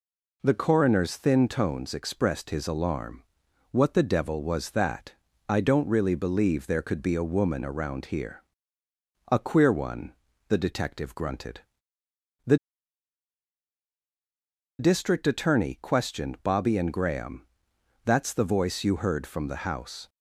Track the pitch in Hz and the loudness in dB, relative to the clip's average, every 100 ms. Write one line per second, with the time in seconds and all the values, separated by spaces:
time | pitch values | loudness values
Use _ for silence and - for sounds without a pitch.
0 | _ _ _ _ 131 123 - 160 139 104 | _ _ _ _ 0 2 2 4 6 4
1 | 85 - 147 131 123 - 95 65 65 - | 2 0 2 4 2 2 -2 -2 -8 -8
2 | - - 110 76 - 78 78 78 87 69 | -8 -2 -2 -2 -6 -6 -4 -2 -2 -4
3 | 57 60 _ _ _ _ _ 117 143 190 | -8 -14 _ _ _ _ _ 0 2 2
4 | 123 87 78 78 73 82 - 110 98 52 | 2 0 0 -4 -2 -4 -2 -2 -2 -2
5 | - _ _ _ - 104 98 143 143 110 | -16 _ _ _ -2 0 4 2 2 0
6 | 95 87 92 92 101 76 - 82 - 82 | 2 0 0 2 2 0 -2 -4 -2 -4
7 | 92 85 85 92 95 69 67 71 76 67 | 0 -2 0 0 0 -2 -4 -6 -6 -6
8 | - 78 57 - _ _ _ _ _ _ | -6 -6 -6 -12 _ _ _ _ _ _
9 | _ _ - - - 160 147 82 64 60 | _ _ -2 -2 2 4 4 4 -4 -8
10 | - _ _ _ _ 101 87 - 78 - | -12 _ _ _ _ 0 0 -2 -6 -6
11 | 71 - 76 65 60 - _ _ _ _ | -10 -6 -6 -6 -10 -14 _ _ _ _
12 | _ _ _ _ - 147 _ _ _ _ | _ _ _ _ 2 2 _ _ _ _
13 | _ _ _ _ _ _ _ _ _ _ | _ _ _ _ _ _ _ _ _ _
14 | _ _ _ _ _ _ _ - 135 185 | _ _ _ _ _ _ _ 0 2 2
15 | - 175 151 - 170 139 73 - - 135 | 0 2 2 0 2 4 2 -4 0 0
16 | - - 69 65 98 98 101 104 87 82 | 0 -6 -6 -4 0 2 2 0 0 0
17 | 90 69 58 - _ _ _ _ _ _ | -2 -2 -8 -12 _ _ _ _ _ _
18 | - 120 - - 95 101 90 - 104 92 | 0 0 0 -2 0 0 0 0 0 0
19 | 101 76 67 82 71 67 98 67 62 - | 0 -2 -4 -6 -6 -6 -6 -6 -10 -16
20 | - _ | -18 _